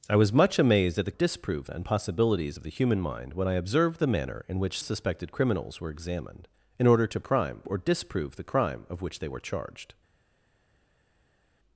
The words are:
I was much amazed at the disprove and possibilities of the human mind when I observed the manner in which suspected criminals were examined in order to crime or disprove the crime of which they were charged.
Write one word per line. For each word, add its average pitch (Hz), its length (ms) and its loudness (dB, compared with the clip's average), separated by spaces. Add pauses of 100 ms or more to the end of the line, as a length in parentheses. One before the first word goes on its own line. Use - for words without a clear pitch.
I 104 60 4
was 104 180 6
much 165 240 6
amazed 104 400 4
at 98 80 0
the 98 60 -4
disprove - 580 -4
and 87 160 -8
possibilities 95 720 0
of - 80 -14
the 76 60 -8
human 113 320 2
mind 64 320 -6
when 92 140 0
I 92 80 2
observed 147 440 0
the 151 80 2
manner 78 400 -2
in 92 120 -4
which 95 220 -2
suspected 87 500 -6
criminals 101 500 -2
were 82 100 -6
examined 82 580 -8 (300)
in 123 80 4
order 113 200 6
to 104 140 -4
crime 78 480 -2
or 101 100 -2
disprove 92 580 -4
the - 80 -12
crime 76 460 -2
of 87 120 -8
which 87 180 -8
they 78 80 -6
were 65 120 -8
charged. - 560 -10 (1800)